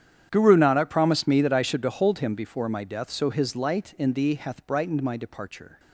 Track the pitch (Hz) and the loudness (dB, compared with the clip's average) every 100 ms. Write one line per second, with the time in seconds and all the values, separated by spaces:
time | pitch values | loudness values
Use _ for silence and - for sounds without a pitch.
0 | _ _ _ 202 220 180 147 135 160 160 | _ _ _ 4 6 8 6 2 0 0
1 | 160 151 - 139 143 131 127 143 123 - | 2 2 2 2 2 0 0 -2 -4 0
2 | 196 190 117 107 107 135 113 107 101 107 | 0 0 -4 -4 -8 -6 -4 -6 -6 -10
3 | 127 - 143 151 127 127 135 185 - - | -10 -4 -2 -2 -4 -2 -4 -4 -8 -4
4 | 135 127 143 147 143 - - 139 170 151 | -2 0 -2 -2 -8 -12 -4 -4 -2 -4
5 | 131 117 113 - 98 - 76 80 _ | -4 -6 -10 -12 -12 -14 -20 -20 _